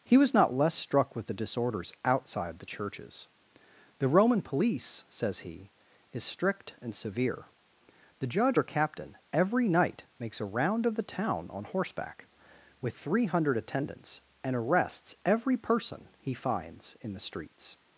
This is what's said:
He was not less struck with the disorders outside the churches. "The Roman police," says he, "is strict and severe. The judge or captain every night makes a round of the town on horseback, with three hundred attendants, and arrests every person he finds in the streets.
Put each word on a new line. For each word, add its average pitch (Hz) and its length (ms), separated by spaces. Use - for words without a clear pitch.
He - 140
was 269 160
not 190 200
less 143 220
struck - 400
with 113 120
the 113 60
disorders 107 600
outside 101 540
the - 140
churches. - 560
"The 139 80
Roman 202 340
police," - 680
says 101 300
he, 87 320
"is 120 120
strict - 580
and 117 140
severe. 113 500
The 135 80
judge 220 300
or 139 60
captain 135 540
every 208 360
night 165 360
makes 117 220
a 110 40
round 165 420
of 220 80
the 220 140
town 107 420
on 101 140
horseback, - 600
with 123 160
three 208 300
hundred 151 300
attendants, - 640
and 131 100
arrests 127 680
every 226 320
person - 520
he 131 140
finds 85 680
in 104 120
the 95 80
streets. - 580